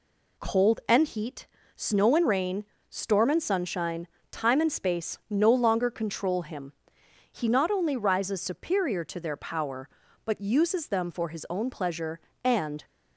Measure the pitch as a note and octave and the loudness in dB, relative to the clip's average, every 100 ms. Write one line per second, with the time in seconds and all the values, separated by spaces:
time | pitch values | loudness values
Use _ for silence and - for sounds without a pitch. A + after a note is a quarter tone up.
0 | _ _ _ _ - F#3+ G3+ A3+ - A#3+ | _ _ _ _ 0 4 4 2 2 2
1 | D#4 G#3+ A3+ - - _ _ - - G3+ | 4 -2 -6 -8 -20 _ _ -12 0 4
2 | G#3+ D#4 E4 F#3+ F3+ F#3+ - _ _ - | 4 4 4 2 0 -4 -6 _ _ -14
3 | - G#3 A3 D#4+ - F#3 F3+ F#3 E3+ E3 | 0 2 4 2 0 -2 -2 -4 -4 -4
4 | E3+ _ _ - A3+ C4+ D#4+ - F#3 F3 | -10 _ _ -2 0 2 0 0 -2 -2
5 | - - _ G3+ G#3+ B3 A#3 A3+ A#3+ A#3+ | -4 -14 _ 2 4 4 4 2 -2 -2
6 | A3 - F#3+ F3+ D#3+ D#3 C#3 _ _ _ | -6 -2 -2 -2 -4 -10 -10 _ _ _
7 | _ _ _ - A3+ B3 E4 G4+ E4 C4 | _ _ _ -4 0 2 2 0 0 0
8 | G3 F#3 F#3 G3 - F3 - G4+ E4+ F#3 | 2 0 0 -6 -6 -10 -2 0 0 -2
9 | D#3+ F3+ D#3 C#3+ - E3 D3 C3 C3+ _ | -4 -6 -6 -6 -6 -4 -4 -6 -12 _
10 | _ _ - G#3+ G3 B3+ E4 F4+ - F#3+ | _ _ -6 -4 0 2 2 -2 -2 -2
11 | F3 F3 E3 D#3+ - F3+ B3 - F3+ D#3+ | -2 -4 -4 -6 -6 -4 -4 -2 -4 -2
12 | D#3+ E3 _ _ B3+ A3+ D#3 D3+ - _ | -6 -6 _ _ 0 0 0 -6 -10 _
13 | _ | _